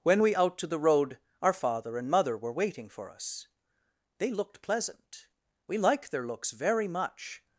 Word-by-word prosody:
When 185 Hz, +6 st, +6 dB
we 215 Hz, -1 st, +6 dB
out 180 Hz, -1 st, +3 dB
to -, -, -2 dB
the 165 Hz, -2 st, -3 dB
Road 145 Hz, -5 st, +4 dB, 0.2 s
our 185 Hz, -, +6 dB
Father 115 Hz, -9 st, -3 dB
and 125 Hz, +2 st, -5 dB
Mother 185 Hz, -11 st, +3 dB
were 115 Hz, +2 st, -6 dB
waiting 200 Hz, +1 st, -2 dB
for -, -, -12 dB
us. 420 Hz, +1 st, -6 dB, 0.7 s
They -, -, -1 dB
looked 205 Hz, -1 st, -5 dB
pleasant. 235 Hz, -, -4 dB, 0.4 s
We -, -, -2 dB
liked 220 Hz, +8 st, +3 dB
their 125 Hz, -, -3 dB
looks 120 Hz, 0 st, -3 dB
very 215 Hz, -, +1 dB
much. 180 Hz, +1 st, -5 dB
180 Hz, 180 wpm, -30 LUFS, 130-210 Hz, 0.7 s, When